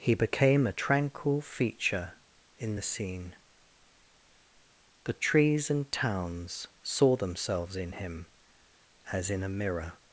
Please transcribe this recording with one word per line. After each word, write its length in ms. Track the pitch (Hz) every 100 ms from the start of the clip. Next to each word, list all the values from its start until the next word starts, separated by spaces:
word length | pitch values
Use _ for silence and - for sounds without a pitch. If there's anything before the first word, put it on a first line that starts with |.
He 140 | -
became 500 | 110 113 - 135 143
a 80 | 120
tranquil 680 | - - 139 143 - 147 143
feature 720 | - - 120 - - 92 87 - _ _ _ _
in 200 | 113
the 80 | 101
scene. 520 | - - 98 92 87 - _ _ _ _ _ _ _ _ _ _ _ _ _ _ _ _ -
The 80 |
trees 560 | - - 156 151 151 143
and 200 | 147 139
towns 800 | - 131 95 87 87 87 - - _
saw 340 | - - 135 127
themselves 640 | 92 87 - 92 87 95
in 160 | 87
him, 340 | 92 92 82 85 _ _ _ _ _ _ _ -
as 180 | 95 92
in 140 | 95
a 40 | 95
mirror. 460 | 98 101 87 80 - _